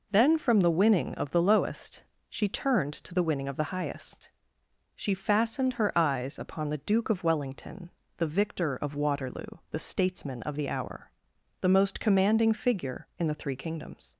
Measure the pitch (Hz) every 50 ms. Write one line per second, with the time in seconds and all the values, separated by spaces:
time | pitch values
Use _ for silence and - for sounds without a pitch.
0 | _ _ - 202 247 294 330 302 - - 226 208 175 170 160 160 202 226 214 165
1 | - - - - 143 143 - 170 175 190 220 196 143 - 147 - - - - -
2 | _ _ _ _ _ _ - - 214 202 - - - 269 262 202 139 143 147 -
3 | _ - 170 180 175 160 151 139 135 139 135 151 151 - - 185 175 135 - -
4 | - - - _ - - _ _ _ _ _ _ _ _ _ _ _ _ _ -
5 | - - 190 - - - 202 214 233 226 - - 262 262 247 - 220 202 - 175
6 | 165 147 139 127 123 139 - - 131 - - 160 151 147 151 143 _ - 208 226
7 | 226 - 208 180 - 165 160 151 143 135 135 - - - - - - 175 _ _
8 | _ _ _ _ 170 151 151 185 208 208 - - 175 147 135 - - 143 147 143
9 | 147 147 143 - 135 127 - - - - - - _ _ - - - - - -
10 | 185 185 180 - - 143 127 123 - - 143 147 147 135 139 135 120 - - -
11 | - _ _ _ _ _ _ _ _ _ _ _ - 185 185 190 202 196 - -
12 | - - 190 190 190 202 220 220 226 226 220 - - 247 233 175 - 131 127 -
13 | - _ _ _ 170 156 151 - - 143 135 127 - 160 165 156 - - - _
14 | - - -